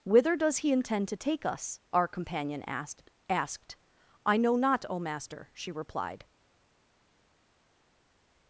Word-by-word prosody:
"Whither 245 Hz, -, +7 dB
does 310 Hz, -3 st, +3 dB
he 300 Hz, -2 st, +2 dB
intend 225 Hz, -7 st, +1 dB
to 210 Hz, -, -4 dB
take 295 Hz, +8 st, -2 dB
us?" -, -, -3 dB
our 180 Hz, 0 st, +5 dB
companion 150 Hz, -6 st, -5 dB
asked -, -, -7 dB, 0.2 s
asked. -, -, -2 dB, 0.5 s
"I 210 Hz, 0 st, +6 dB
know 235 Hz, +1 st, +5 dB
not, 265 Hz, 0 st, +4 dB
O 180 Hz, -1 st, -3 dB
Master," 150 Hz, -2 st, -7 dB
she 180 Hz, -, -7 dB
replied. 155 Hz, 0 st, -6 dB
210 Hz, 125 wpm, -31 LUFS, 170-260 Hz, 0.5 s, Whither